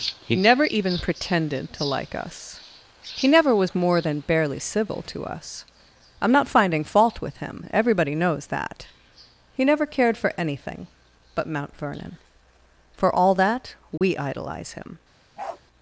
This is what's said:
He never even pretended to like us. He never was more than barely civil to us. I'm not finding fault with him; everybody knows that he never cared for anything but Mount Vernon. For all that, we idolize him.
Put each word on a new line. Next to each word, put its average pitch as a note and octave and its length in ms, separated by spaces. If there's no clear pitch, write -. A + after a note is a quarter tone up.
He G3 100
never A#3 300
even F#3 320
pretended D#3+ 760
to - 100
like C#3 320
us. - 440
He - 120
never D4 280
was F#3+ 200
more F3 260
than D3 220
barely D#3 360
civil - 480
to - 180
us. - 380
I'm G#3+ 100
not C4+ 180
finding F3 340
fault A3 380
with - 160
him; - 340
everybody F3+ 440
knows D#3+ 320
that - 400
he C4 120
never D4+ 200
cared A#3 320
for - 200
anything D#3+ 500
but - 120
Mount D3 280
Vernon. D3 420
For - 160
all F#3 220
that, G3+ 400
we F#3 260
idolize - 560
him. - 260